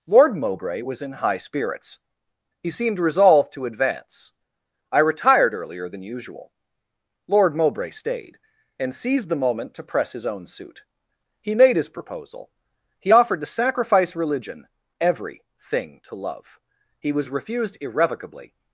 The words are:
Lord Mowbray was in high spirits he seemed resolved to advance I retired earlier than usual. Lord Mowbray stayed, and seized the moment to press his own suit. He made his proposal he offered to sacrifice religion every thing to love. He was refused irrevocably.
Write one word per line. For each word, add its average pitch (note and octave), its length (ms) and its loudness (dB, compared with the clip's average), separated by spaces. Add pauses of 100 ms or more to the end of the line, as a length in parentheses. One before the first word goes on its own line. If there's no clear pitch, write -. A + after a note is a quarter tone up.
Lord A#3+ 280 8
Mowbray F#2+ 460 -4
was B2 200 -8
in C3+ 120 -10
high G#2+ 240 -2
spirits - 600 -6 (640)
he F3 80 -4
seemed A3 280 -2
resolved E3 540 6
to C3 140 -6
advance A2+ 680 -4 (600)
I C#3 60 6
retired D#3 540 4
earlier F2+ 340 -8
than F#2 160 -10
usual. G#2 480 -12 (760)
Lord F#3 300 4
Mowbray A#2 360 0
stayed, E2+ 480 -8 (380)
and C3 160 -4
seized B3 360 -2
the D#3+ 80 0
moment B2 380 -2
to - 80 -14
press - 280 -2
his A2+ 140 -10
own G2+ 200 -6
suit. - 380 -16 (560)
He G#3+ 160 -4
made B3+ 200 6
his D#3 140 0
proposal D2+ 600 -14 (500)
he - 140 4
offered A3 300 4
to D3 40 -8
sacrifice A3+ 720 0
religion B2 500 -6 (340)
every A#2 420 -2 (180)
thing D#2+ 440 -6
to - 120 -14
love. F2 440 -12 (400)
He D3 120 -2
was C#3+ 180 -2
refused G3+ 500 -6
irrevocably. A2 760 -4 (200)